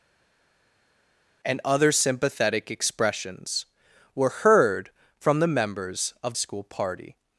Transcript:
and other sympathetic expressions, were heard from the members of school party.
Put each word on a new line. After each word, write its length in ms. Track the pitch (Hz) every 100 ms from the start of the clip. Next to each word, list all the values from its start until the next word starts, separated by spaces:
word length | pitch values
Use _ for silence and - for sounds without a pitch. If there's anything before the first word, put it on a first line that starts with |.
| _ _ _ _ _ _ _ _ _ _ _ _ _ _
and 160 | - 131
other 260 | 135 139 151
sympathetic 800 | 143 139 127 139 - 107 107 -
expressions, 920 | 113 - - 110 - 95 92 - - - _ _ _ _
were 140 | - 131
heard 600 | - 214 214 117 95 98 _ _ _
from 220 | 151 147
the 80 | 170
members 680 | 139 104 98 92 95 - _
of 120 | 123
school 300 | 117 - 104
party. 520 | 101 - 98 87 - - _